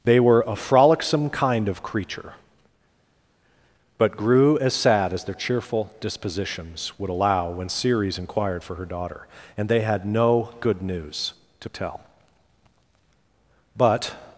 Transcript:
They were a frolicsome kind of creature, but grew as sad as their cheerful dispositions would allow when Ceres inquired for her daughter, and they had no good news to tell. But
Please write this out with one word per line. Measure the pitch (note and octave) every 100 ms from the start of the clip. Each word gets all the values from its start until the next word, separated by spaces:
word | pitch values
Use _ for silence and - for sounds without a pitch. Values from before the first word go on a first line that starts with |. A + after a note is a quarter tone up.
They | A#2 B2
were | A#2+ A#2 A2+
a |
frolicsome | G2+ - C3 C#3+ D#3 - D3+ D3
kind | - C3+ A#2 G2+
of | F2+
creature, | - A2 F2+ - - - _ _ _ _ _ _ _ _ _ _ _ _ _ _ _ _
but | A2 -
grew | G#2+ B2+ C#3 D3+
as | C3
sad | - C3 G#2 F#2+
as | F#2
their | -
cheerful | F#2+ - B2 - A2+ G2+ -
dispositions | G#2+ - G#2 F2 F#2+ - E2 E2 - -
would | G2
allow | F2+ G2+ F#2 F2
when | F2 F#2
Ceres | - B2+ A#2 G2 F#2
inquired | F2+ - G2+ F2
for | - F2
her | F2+
daughter, | F2 F2 - - - - -
and | G#2
they | A#2
had | A2 G#2 G2
no | A2 A#2 A#2+ A2 -
good | A#2+ F#2
news | F#2+ F2+ D2+ - - - _ _
to | -
tell. | - F2+ - - _ _ _ _ _ _ _ _ _ _ _ _ _ _ _ _ -
But | A#2+ A2 - - -